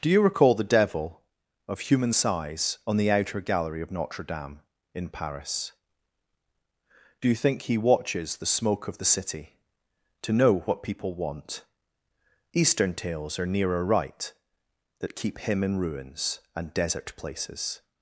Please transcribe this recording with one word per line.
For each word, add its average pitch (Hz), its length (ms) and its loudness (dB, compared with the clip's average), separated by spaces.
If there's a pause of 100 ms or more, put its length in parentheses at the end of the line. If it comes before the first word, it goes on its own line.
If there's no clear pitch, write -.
Do 151 80 0
you 196 120 6
recall 151 340 6
the 107 80 -2
Devil 98 580 2 (460)
of 98 140 -6
human 127 340 2
size 80 720 0
on 107 120 0
the 104 120 2
outer 101 300 0
gallery 82 420 -2
of 80 80 -8
Notre 87 320 -6
Dame 71 380 -10 (340)
in 90 140 -6
Paris? - 640 -8 (1500)
Do 127 80 2
you 120 60 4
think 135 280 0
he 120 140 0
watches 107 600 2
the - 100 -6
smoke 107 400 2
of 101 120 -8
the 95 60 -8
city - 520 -2 (680)
to - 100 -2
know 110 280 6
what - 240 -4
people 98 320 -6
want? 76 480 -8 (880)
Eastern 107 420 2
tales 80 460 -6
are 90 60 0
nearer 90 380 0
right 90 480 0 (680)
that - 160 -6
keep - 220 -4
him 101 260 0
in 98 140 0
ruins 69 600 -4 (160)
and 82 180 -6
desert - 440 -2
places." - 640 -10 (220)